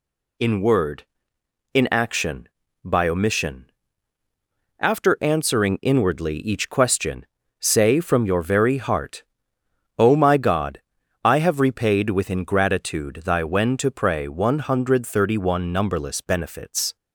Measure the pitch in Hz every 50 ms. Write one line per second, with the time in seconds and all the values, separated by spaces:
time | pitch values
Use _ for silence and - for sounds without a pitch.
0 | _ _ _ _ _ _ _ _ 117 117 110 98 92 117 113 98 80 73 73 -
1 | _ _ _ _ _ _ _ _ _ _ _ _ _ _ _ 135 127 - - 117
2 | 117 - - - - 82 71 64 62 _ _ _ _ _ _ _ _ 92 92 87
3 | 87 85 82 92 101 110 - - - 76 67 64 64 _ _ _ _ _ _ _
4 | _ _ _ _ _ _ _ _ _ _ _ _ _ _ _ _ - 175 220 -
5 | - 190 - - - 151 151 160 151 - - 113 104 98 98 - - - 135 135
6 | 104 92 82 82 82 78 76 76 - 107 101 - - _ - - 127 120 - -
7 | - 82 67 62 - _ _ _ _ _ _ _ - - - 113 107 110 131 160
8 | 165 - - 123 117 95 92 87 80 85 98 101 110 123 135 135 113 - 110 80
9 | 69 - - - _ _ _ _ _ _ _ _ _ _ _ _ _ _ _ -
10 | 113 120 143 156 147 139 143 143 120 113 87 78 73 71 71 - _ _ _ _
11 | _ _ _ _ - 113 127 151 160 180 151 139 135 131 127 - 123 110 104 98
12 | 101 110 95 95 98 - 95 92 90 - 98 95 95 95 95 92 - - - 80
13 | 73 69 67 78 82 92 87 85 82 76 90 98 110 120 131 127 - 135 - -
14 | - 98 82 76 71 71 71 82 98 117 139 151 131 - 131 127 127 127 131 127
15 | 120 - - 107 101 98 110 107 92 92 90 87 90 87 87 92 107 101 92 80
16 | 71 69 - - _ - 92 90 80 - - - - - - - - - - _
17 | _ _